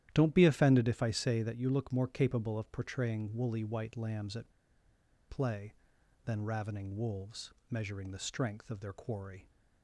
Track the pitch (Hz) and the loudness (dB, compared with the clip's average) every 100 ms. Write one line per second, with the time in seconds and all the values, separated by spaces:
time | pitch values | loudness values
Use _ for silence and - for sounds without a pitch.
0 | - - 156 185 175 - 143 127 117 113 | 2 4 6 8 8 8 8 8 6 0
1 | 120 - 135 113 110 120 127 135 - 127 | 0 0 0 0 -2 -2 0 0 0 -2
2 | 127 - 131 120 110 110 107 - - - | -2 2 2 2 -2 -4 -6 -8 -6 -2
3 | 120 110 107 113 123 113 107 113 110 117 | -2 -2 -4 -2 -2 -2 -4 -4 -6 -6
4 | 113 107 104 113 - _ _ _ _ _ | -4 -4 -6 -8 -12 _ _ _ _ _
5 | _ _ _ - 127 104 104 - _ _ | _ _ _ -4 -2 -2 -10 -18 _ _
6 | _ _ - 107 107 110 104 104 98 101 | _ _ -6 -4 -2 -4 -4 -6 -6 -4
7 | 117 98 98 113 - - _ 117 101 98 | -4 -4 -10 -14 -16 -18 _ -6 -4 -6
8 | 95 95 - - 123 104 - 104 104 - | -8 -8 -8 -4 -4 -4 -10 -10 -10 -10
9 | - 104 98 95 - _ _ _ | -8 -8 -8 -16 -20 _ _ _